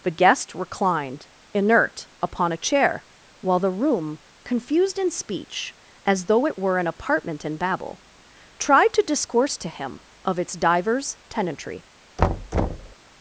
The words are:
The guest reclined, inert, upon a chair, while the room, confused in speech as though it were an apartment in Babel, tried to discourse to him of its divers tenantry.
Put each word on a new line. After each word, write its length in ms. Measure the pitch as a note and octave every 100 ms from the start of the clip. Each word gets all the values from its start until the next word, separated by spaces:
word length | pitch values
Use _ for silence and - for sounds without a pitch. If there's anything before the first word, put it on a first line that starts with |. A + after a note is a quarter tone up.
The 80 | F#3
guest 440 | D#3+ F#3 B3 -
reclined, 720 | D#3 F#3 - G3 E3 C#3 C#3 - - -
inert, 540 | G3+ G3+ A3+ C#3+ - - -
upon 300 | F3 - E3+
a 60 | E3
chair, 480 | - C#4 A#3 - - - - -
while 180 | F#3+ F3+
the 120 | F#3+
room, 480 | F#3 D4 A3 D#3 D3+ - _
confused 540 | - B3 - D#4 F#4+ F#4+
in 140 | F#4
speech 640 | - - F3+ - - - - - -
as 200 | - F#3+
though 220 | F3+ A3 D4
it 100 | -
were 220 | F#3+ F#3
an 80 | E3+
apartment 580 | - - D4+ - D3
in 120 | D#3 D#3
Babel, 440 | F3+ F3+ - - - - - - - -
tried 360 | - C#4 G#4+
to 100 | -
discourse 540 | G#4 D4 - A#3 C#4 -
to 120 | F3
him 320 | - C3+ D#2+ - -
of 140 | - F3
its 140 | F3
divers 640 | E3+ E3+ F3 F#3 B3 C#4 - -
tenantry. 560 | - F3+ C#3+ - F2+ - _ _ - F2+ F#2+ - F#2 - - - - - -